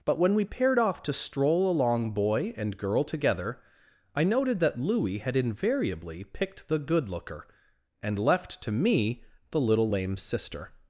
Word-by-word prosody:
But - - +2
when 180 +4 +4
we 210 -1 +3
paired 255 +4 +2
off 215 -6 +1
to 145 - -1
stroll 155 +7 +2
along 120 -8 +1
boy 105 - 0
and 105 -2 -4
girl 100 +7 +1
together, 150 0 -2 0.5
I 145 - +3
noted 245 +4 +2
that 160 -7 +1
Louis 125 - 0
had 125 +5 -4
invariably 115 - -1
picked 190 - -7
the 155 0 +1
good 155 -4 0
looker 85 -2 -9 0.5
and 105 0 -3
left 180 - +1
to 110 - -3
me 120 - +1 0.3
the 155 - +1
little 110 -2 +3
lame 95 -2 -1
sister. 100 +2 -2
135 Hz, 165 wpm, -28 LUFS, -, 0.5 s, when